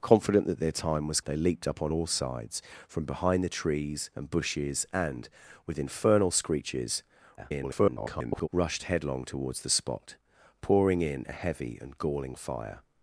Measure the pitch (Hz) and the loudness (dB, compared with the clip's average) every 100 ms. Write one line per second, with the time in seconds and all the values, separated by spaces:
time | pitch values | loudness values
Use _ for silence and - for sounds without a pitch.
0 | - 110 - 101 - 85 80 - 82 78 | 8 6 8 4 4 0 -2 0 0 0
1 | 76 76 - 76 87 82 76 73 78 80 | 0 -2 -2 2 2 2 -4 -4 -2 -2
2 | 82 - 65 62 55 - - - - - | -2 -2 -2 -4 -8 -12 -12 -20 -8 -6
3 | 71 69 90 92 90 - 82 73 73 73 | -4 0 2 4 2 -2 -2 -2 -2 -6
4 | - - 73 85 73 - 71 69 - 92 | -8 -10 -2 -2 0 -2 -2 -4 -4 -2
5 | 82 62 - - - - - 76 67 - | -2 -4 -12 -20 -20 -16 -8 -6 -6 0
6 | 113 104 95 - - 76 - 65 58 - | 4 6 4 0 0 -2 -2 -6 -4 -6
7 | _ _ - - - 73 67 - 101 - | _ _ -20 -20 -8 -6 -6 4 4 4
8 | 55 - 58 - 80 87 85 - - 87 | -8 -6 -6 -4 0 2 0 -2 -2 -2
9 | 73 65 62 69 65 65 65 - - 57 | 0 -6 -6 -4 -4 -4 -2 -2 0 -8
10 | - - _ _ - _ - 101 98 90 | -10 -20 _ _ -20 _ 4 6 8 4
11 | 78 69 - - 87 76 62 57 67 - | 0 -2 -8 -4 -4 -4 -8 -10 -16 -4
12 | 78 71 65 62 - 62 53 - _ _ | -2 -2 -6 -8 -8 -8 -8 -12 _ _